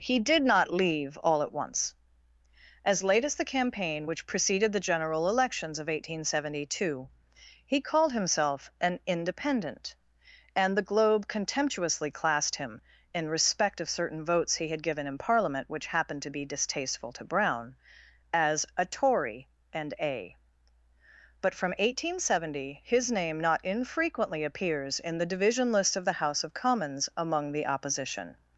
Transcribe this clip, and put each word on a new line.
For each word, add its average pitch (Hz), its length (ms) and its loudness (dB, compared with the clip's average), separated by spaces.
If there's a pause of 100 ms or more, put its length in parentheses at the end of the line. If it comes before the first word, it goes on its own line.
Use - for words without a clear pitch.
He 254 160 2
did 277 260 4
not 202 300 4
leave 156 440 0
all 156 260 2
at - 80 -4
once. - 420 -4 (880)
As 190 200 2
late 196 200 4
as 285 120 -2
the 330 100 -2
campaign 190 640 -2
which 160 220 -6
preceded 202 440 2
the 202 80 0
general 160 480 2
elections 202 500 0
of 151 120 -6
eighteen 160 340 -4
seventy 147 600 -4
two 135 260 -4 (580)
he 277 140 2
called 311 320 4
himself 156 680 0
an 180 260 0
'Independent,' 180 920 -2 (580)
and 190 220 4
the 202 100 0
Globe 214 400 4
contemptuously 190 840 -2
classed 151 440 0
him, 117 240 -8 (340)
in 165 160 -2
respect 170 520 0
of 156 80 -4
certain 160 340 -4
votes 170 320 2
he 160 140 -4
had 156 140 -4
given 151 220 -2
in 139 120 -6
parliament 170 520 0
which 151 180 -6
happened 156 360 -2
to 147 80 -8
be 143 140 -8
distasteful 135 680 -6
to 117 140 -14
Brown, 131 500 -2 (580)
as 156 320 4 (120)
'a 180 80 2
Tory 147 640 0 (240)
and 151 260 -4
a.' 131 380 -4 (1040)
But 185 140 2
from 180 220 -2
eighteen 311 440 0
seventy 147 640 -2
his 247 260 2
name 165 300 0
not 165 240 2
infrequently 214 800 -2
appears 147 560 -2
in 165 160 -4
the 170 160 -2
division 233 400 2
list 196 240 2
of 180 80 -4
the 175 180 0
House 147 220 0
of 156 80 -12
Commons 151 640 0
among 156 340 0
the 151 160 -2
Opposition. 135 680 -4 (200)